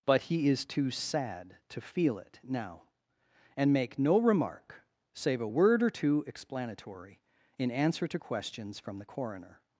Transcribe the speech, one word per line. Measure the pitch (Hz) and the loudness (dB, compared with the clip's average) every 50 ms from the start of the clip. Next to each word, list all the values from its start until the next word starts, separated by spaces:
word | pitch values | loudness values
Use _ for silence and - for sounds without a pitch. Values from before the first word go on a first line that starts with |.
| _ | _
But | - 135 131 - | 4 2 2 2
he | - 170 165 147 143 | 0 -2 2 4 4
is | 135 127 - | 4 2 0
too | - - 147 139 131 | -4 -2 -2 -2 -2
sad | 120 - - - - 151 131 113 92 87 90 92 - _ _ _ | -2 -6 -6 -4 -4 -4 -4 -4 -8 -10 -12 -16 -20 _ _ _
to | - 123 | -12 -12
feel | - - - 180 170 143 110 | -12 -6 -2 0 2 2 0
it | 92 - _ - - - | 0 -8 _ -20 -20 -8
now; | 123 131 123 110 92 82 85 _ _ _ _ _ _ _ _ _ _ _ _ _ _ _ | -6 -4 -4 -4 -6 -12 -16 _ _ _ _ _ _ _ _ _ _ _ _ _ _ _
and | - 139 143 139 | 2 4 4 4
make | 139 127 117 - - | 4 2 0 -2 0
no | 135 147 180 214 | 2 4 4 6
remark, | 233 233 214 180 127 90 76 - _ - - - _ _ _ _ _ _ _ | 6 4 4 4 0 -2 -6 -12 _ -20 -20 -20 _ _ _ _ _ _ _
save | - - 139 131 120 | -4 -2 -2 -2 -2
a | 117 | -4
word | 107 110 143 185 214 233 226 | -2 2 4 6 6 6 4
or | 240 226 | 2 0
two | - - - 147 147 147 143 | 0 0 2 2 2 2 0
explanatory, | - - - - _ 135 127 127 117 101 - - 113 98 92 90 101 98 _ _ _ _ _ _ _ _ | -4 -14 -14 -16 _ -8 -8 -8 -8 -10 -12 -14 -14 -14 -14 -16 -18 -20 _ _ _ _ _ _ _ _
in | - 131 123 | -2 -2 -2
answer | 120 135 147 160 165 - 180 | 0 2 2 2 2 0 -4
to | 160 - 165 | -4 -4 -6
questions | - - 127 104 98 - - - 107 101 101 - | -6 -4 -6 -4 -4 -6 -10 -10 -10 -10 -12 -10
from | _ 117 101 98 | _ -10 -10 -10
the | 101 | -12
Coroner. | - - 139 131 113 101 92 87 90 90 _ _ _ _ | -10 -8 -8 -6 -6 -8 -12 -14 -18 -20 _ _ _ _